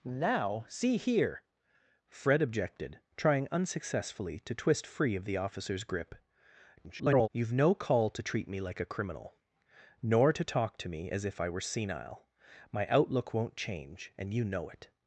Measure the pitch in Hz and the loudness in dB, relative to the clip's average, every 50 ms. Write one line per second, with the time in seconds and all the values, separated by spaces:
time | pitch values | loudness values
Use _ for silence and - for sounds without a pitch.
0 | _ 127 123 131 151 202 254 190 110 98 104 113 117 - - - 233 254 254 202 | _ -6 -4 -2 0 0 2 2 0 0 -2 -4 -6 -8 -4 0 2 2 2 2
1 | - 247 240 202 139 92 69 - _ _ _ _ _ _ _ _ _ _ _ _ | 2 2 4 4 4 2 0 -6 _ _ _ _ _ _ _ _ _ _ _ _
2 | _ _ - - - 139 139 156 160 123 110 110 92 85 _ - 76 67 76 - | _ _ -20 0 4 4 6 6 4 2 0 -2 -2 -2 _ -8 -8 -8 -8 -14
3 | _ _ _ - - 156 143 135 139 - - 170 185 - - 165 - - - 110 | _ _ _ 2 4 4 4 4 2 0 0 0 0 0 -2 -6 -4 -2 -2 -2
4 | - - - - 101 85 78 98 _ - 120 - - 160 151 - - - - - | -2 -4 -8 -6 -6 -6 -6 -8 _ -8 -8 0 2 2 2 2 0 -12 -2 0
5 | 160 123 101 92 95 104 95 92 95 98 - 98 - - 98 92 - - 92 85 | 0 0 0 -2 -2 -2 -2 -2 -2 -2 -4 -6 -4 -4 -4 -4 -4 -4 -4 -4
6 | 80 _ - - _ _ _ _ _ _ - - - - - - _ 80 - - | -4 _ -12 -18 _ _ _ _ _ _ -20 -20 -20 -20 -20 -20 _ -18 -12 -2
7 | - 147 139 131 113 107 - 120 117 113 120 127 143 165 208 - - - 139 120 | 2 4 6 6 4 4 0 -2 -2 0 2 4 4 4 4 2 2 2 4 4
8 | 110 107 - - - - - 113 - - 98 95 95 90 90 - 87 _ - - | 4 2 -2 -4 -6 -2 -2 -2 -2 -2 -6 -6 -6 -6 -4 -6 -6 _ -4 -6
9 | 104 92 80 62 55 - _ _ _ _ _ _ _ _ _ - - - _ _ | -4 -6 -6 -10 -12 -16 _ _ _ _ _ _ _ _ _ -20 -20 -20 _ _
10 | - 110 113 113 127 151 156 - 170 - - 131 113 104 _ - - 90 85 78 | 0 4 6 6 6 6 4 2 -4 -2 0 0 -2 -2 _ -10 -10 -8 -6 -6
11 | 87 - - 98 98 101 - - 87 90 85 95 - - - 117 107 98 87 67 | -6 -4 -4 -2 -2 -4 -2 -2 -4 -2 -2 -4 -6 -4 -4 -4 -4 -4 -4 -6
12 | 58 - - - _ _ _ _ _ - - - - _ - 104 101 - - 139 | -8 -10 -14 -16 _ _ _ _ _ -20 -20 -20 -16 _ -2 -2 0 4 4 4
13 | 156 - 131 127 - - - 110 110 - _ - - - 98 80 67 69 78 - | 4 4 0 -2 -2 0 -2 -2 -2 -2 _ -8 -6 -6 -6 -8 -8 -12 -14 -16
14 | - - _ - 98 98 104 120 117 101 95 90 78 - - _ - _ _ _ | -16 -18 _ -8 -6 -2 -2 -2 0 0 -2 -4 -6 -8 -12 _ -20 _ _ _
15 | _ | _